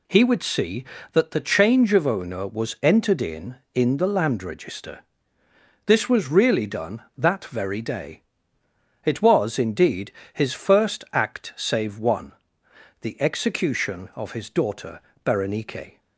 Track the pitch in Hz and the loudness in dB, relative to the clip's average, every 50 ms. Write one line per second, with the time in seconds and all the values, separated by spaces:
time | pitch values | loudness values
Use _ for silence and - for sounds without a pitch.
0 | _ _ - 202 247 247 247 175 - - - - 101 82 92 120 131 - - - | _ _ 6 6 6 6 2 0 -2 -4 -4 -2 -2 -2 -4 -8 -8 -10 -18 -20
1 | - - _ 160 - - - 156 - - - - 202 220 254 262 247 196 208 190 | -20 0 _ 0 0 2 -4 -6 -2 0 4 4 6 6 6 4 4 4 4 2
2 | 151 135 113 95 90 87 92 92 98 98 - 110 113 110 - _ - 147 196 226 | 4 2 -2 -2 -4 -6 -6 -6 -6 -6 -4 -4 -4 -4 -4 _ 4 4 4 4
3 | - 220 196 139 113 82 80 80 90 113 127 _ _ _ _ 139 123 120 135 139 | 4 2 0 0 0 -4 -4 -8 -10 -12 -12 _ _ _ _ 0 2 2 2 0
4 | 175 196 202 202 165 151 123 95 92 87 78 - - - - - - 80 71 - | -2 -2 0 0 0 0 -2 -2 -4 -8 -10 -12 -14 -16 -16 -14 -14 -14 -16 -16
5 | _ _ _ _ _ _ _ _ _ _ _ _ _ _ _ _ _ - 214 214 | _ _ _ _ _ _ _ _ _ _ _ _ _ _ _ _ _ 2 2 2
6 | - - 254 226 156 131 147 185 233 262 214 135 107 101 107 90 80 82 101 113 | 4 2 0 0 2 4 4 4 6 6 4 2 0 -2 -6 -6 -6 -8 -10 -12
7 | - _ _ - 123 165 196 190 - - - 110 98 95 101 107 113 147 123 98 | -14 _ _ 0 0 0 0 0 -10 -8 -6 -4 -4 -2 -4 -4 -4 -6 -6 -6
8 | 78 73 78 - _ _ _ _ _ _ _ _ _ _ _ _ _ _ _ _ | -8 -12 -14 -18 _ _ _ _ _ _ _ _ _ _ _ _ _ _ _ _
9 | _ 156 135 - 208 226 220 135 104 113 - - 120 113 104 110 180 165 98 90 | _ -4 -2 2 4 4 4 4 2 0 -2 -2 -2 -2 2 2 2 2 2 -4
10 | 101 - _ - - - _ - 147 127 - - - - 196 208 220 208 - - | -8 -10 _ -20 -20 -18 _ -2 -2 -2 -2 -6 2 4 4 4 4 0 -6 -10
11 | - _ - 127 110 - _ - - - - - - - - 113 107 107 101 110 | -14 _ -2 -2 -2 -2 _ -16 -18 -16 -12 -10 -4 -2 -2 -2 -2 -4 -6 -2
12 | 107 120 107 92 - 101 _ _ _ _ _ _ _ _ _ - - - _ _ | 0 0 0 0 -4 -14 _ _ _ _ _ _ _ _ _ -20 -20 -20 _ _
13 | - 92 - - 135 156 - - - 233 170 - 196 151 127 - - - 95 87 | -8 -8 -4 0 -2 -2 -2 -2 -4 -4 -2 -2 -2 -2 -2 -4 -4 -6 -6 -10
14 | 95 - _ - 110 - - 117 101 - _ 175 139 107 101 - - 85 80 80 | -12 -14 _ -10 -10 -8 -8 -10 -10 -4 _ -2 -2 -2 -4 -8 -12 -14 -14 -16
15 | _ _ _ _ _ 131 117 101 95 98 104 110 110 - - 82 69 - _ _ | _ _ _ _ _ 0 0 0 0 -2 -4 -6 -6 -8 -12 -12 -12 -14 _ _
16 | _ _ _ | _ _ _